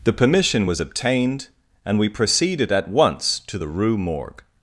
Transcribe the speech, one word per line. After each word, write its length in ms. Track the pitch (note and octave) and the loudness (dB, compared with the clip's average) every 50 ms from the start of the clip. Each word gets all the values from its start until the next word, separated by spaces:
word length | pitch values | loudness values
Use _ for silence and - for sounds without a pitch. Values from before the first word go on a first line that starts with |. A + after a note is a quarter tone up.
| - | 0
The 100 | A#2+ G#2+ | 0 2
permission 540 | - B2+ B2+ E3 F#3+ F#3 - - A#2 G2+ | 4 2 4 4 4 2 2 0 0 0
was 160 | F2 F2 D#2+ | 0 0 -2
obtained, 680 | D#2 C2+ - - - A#2+ C3 B2+ B2 B2+ C3+ C3+ - _ _ _ _ _ _ _ _ | -4 -6 -8 -4 -2 0 0 2 0 0 -2 -4 -10 _ _ _ _ _ _ _ _
and 140 | G2 G#2 G#2 | -2 0 2
we 100 | G#2+ G#2+ | 0 0
proceeded 640 | G#2 - A2+ G2+ - - E3+ F3+ F#3 D3 A#2+ F#2+ | 0 0 0 0 2 2 2 0 0 0 0 0
at 180 | G2+ G2 - F2+ | 0 -2 0 0
once 500 | G2 C#3 D#3 G#2 C#2+ - - - - - _ | 2 2 2 2 2 -2 -4 -4 -4 -4 _
to 120 | - - | -10 -8
the 120 | F#2+ E2 | -8 -6
Rue 300 | D2+ D#2 F#2 G#2+ A2+ A2+ | -6 -2 0 0 0 0
Morgue. 460 | G#2 F#2 F2 D#2+ C#2+ B1 - - - - _ _ _ | 0 -2 -4 -4 -6 -8 -10 -14 -20 -20 _ _ _